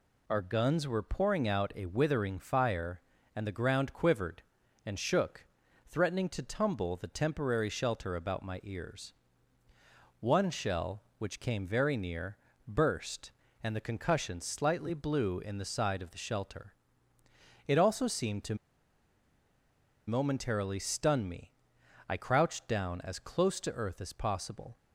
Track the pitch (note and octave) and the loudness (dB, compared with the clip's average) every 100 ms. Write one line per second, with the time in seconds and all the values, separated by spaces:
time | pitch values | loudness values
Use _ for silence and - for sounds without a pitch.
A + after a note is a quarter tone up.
0 | _ _ _ G#2+ F#2 A2 B2 E3 C#3+ A2+ | _ _ _ 0 2 2 4 2 0 -2
1 | - - G3 F#3+ A2+ G2+ G2+ - F#2 G2 | 0 2 2 4 2 2 0 -2 -4 2
2 | D3+ C3 G2 F#2+ - C3 B2+ F2+ E2+ F2+ | 4 4 2 -2 0 2 2 2 -2 -6
3 | _ _ _ - G#2+ F#2+ B2 C3+ C3+ - | _ _ _ -4 -4 0 2 2 0 2
4 | E3+ A2+ F2 - _ _ _ _ - G2 | 2 4 0 -6 _ _ _ _ -8 -6
5 | - F3+ G2 - - _ _ _ - D3 | 2 2 2 -6 -20 _ _ _ -8 2
6 | F3+ F#3 F#3 - C3+ - G#3+ C3+ F2 F2 | 2 2 -2 -4 -8 -2 0 0 -2 -2
7 | F2 - D#3 D#3 C#3 A#2 G#2+ - B2+ A2+ | -6 -2 -2 0 0 2 0 0 -2 -2
8 | F#2+ F2 F2+ F#2+ F#2 F#2 G2+ F#2 D#2+ - | -4 -4 -2 -4 -4 -8 -8 -8 -8 -12
9 | - _ _ _ _ _ _ _ - - | -18 _ _ _ _ _ _ _ -20 -20
10 | - _ A2+ E3 G3 - G#2 F2 F2 G2+ | -20 _ 4 4 4 0 0 0 0 -6
11 | _ _ G#2+ - - G#2+ F#2 A2+ C#3+ B2+ | _ _ -6 -4 -2 -2 0 0 2 0
12 | F2 E2 F#2 G#2 _ _ - G#2 D3+ E2 | -2 -4 -6 -10 _ _ -4 4 4 2
13 | - - - _ _ _ A2+ A2 - A2+ | -6 -10 -12 _ _ _ -4 -2 -2 -2
14 | - D#3+ - F2 - - D3 C3+ C#3+ D3 | 2 2 0 -6 -6 0 0 0 -2 -4
15 | D3+ D3+ G#2 F2+ G#2 G2+ F#2+ - G#2+ F#2+ | 0 2 2 0 -4 -6 -4 0 0 0
16 | F2+ - - G#2+ G2 - G#2 _ _ _ | -6 -10 -4 -4 -4 -12 -16 _ _ _
17 | _ _ _ _ - - - C#3+ G3+ G#3+ | _ _ _ _ -20 -14 0 4 4 4
18 | B3 - A2+ G#2 - G#2+ _ _ _ _ | -2 0 -2 -2 -4 -6 _ _ _ _
19 | _ _ _ _ _ _ _ _ _ _ | _ _ _ _ _ _ _ _ _ _
20 | - A#2+ C#3+ C3+ - G#2+ G2 G2 - - | -2 0 2 0 0 0 0 -2 -4 0
21 | D#3 C#3 F#2+ E2 - _ _ _ _ - | 2 2 0 -6 -14 _ _ _ _ -20
22 | - F#2 - B2+ E3 - - G#2+ F2+ F2 | -6 -6 2 4 4 0 -2 0 0 -4
23 | F#2 F#2 - - F#3+ - E3 - G2+ - | -8 -10 -4 2 2 2 -6 -4 -6 -6
24 | G2 - A#2 F#2+ - G#2 G#2 - _ | -10 -4 -2 -2 -6 -10 -12 -18 _